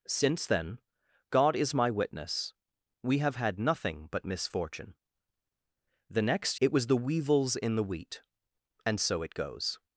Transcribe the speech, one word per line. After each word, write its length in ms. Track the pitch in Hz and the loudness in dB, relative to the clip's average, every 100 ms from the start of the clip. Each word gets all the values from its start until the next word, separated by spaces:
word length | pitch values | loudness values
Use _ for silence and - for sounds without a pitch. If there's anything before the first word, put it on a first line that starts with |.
| - | -6
Since 380 | - 135 165 | 2 2 2
then, 340 | - 90 80 117 _ _ _ _ _ | 0 0 0 -10 _ _ _ _ _
God 260 | 131 143 | 4 4
is 180 | - 143 | 2 0
my 180 | 139 120 | 2 2
witness, 600 | 104 - - 76 - - _ _ _ _ _ | 2 -2 -4 -6 -6 -8 _ _ _ _ _
we 160 | 123 139 | 0 2
have 160 | 147 | 0
had 240 | 120 113 95 | 0 -2 0
nothing 480 | 123 160 101 76 80 | -2 0 -4 -6 -6
but 140 | 98 | -6
misfortune. 720 | - 92 - 95 82 - - - _ _ _ _ _ _ _ _ _ _ _ | -4 -4 -4 -4 -4 -8 -14 -18 _ _ _ _ _ _ _ _ _ _ _
The 120 | 110 | 0
next 380 | 107 180 - - | 2 0 -2 2
it 120 | 139 | 2
was 140 | 143 117 | 2 2
the 100 | 127 | 2
weevils 600 | 123 160 139 147 131 - | 2 0 4 4 4 0
in 200 | 117 110 | 0 0
the 80 | |
wheat; 380 | 98 85 82 - _ _ _ _ _ _ | 0 -4 -8 -16 _ _ _ _ _ _
and 160 | 113 107 | -2 0
so 220 | - 87 | 0 -2
it 120 | 82 | -2
goes." 460 | - 73 60 - - _ | -4 -6 -4 -8 -8 _